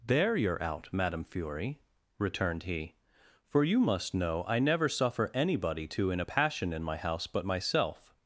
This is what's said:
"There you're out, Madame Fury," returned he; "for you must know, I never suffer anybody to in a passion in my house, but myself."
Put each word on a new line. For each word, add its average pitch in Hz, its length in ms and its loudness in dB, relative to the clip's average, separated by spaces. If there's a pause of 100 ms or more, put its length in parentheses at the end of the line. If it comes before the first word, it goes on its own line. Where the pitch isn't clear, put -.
"There 180 320 4
you're 98 280 2
out, 78 280 -4
Madame 90 320 0
Fury," 85 560 -6 (380)
returned 92 460 0
he; 80 320 -6 (500)
"for 147 180 4
you 185 160 4
must 110 360 2
know, 85 320 0
I 113 100 0
never 151 320 2
suffer 120 420 0
anybody 87 560 0
to 95 240 0
in 90 100 0
a 87 40 0
passion 139 480 -2
in 82 120 -2
my 78 140 -2
house, 82 300 -4
but 92 200 -2
myself." 92 680 -2 (120)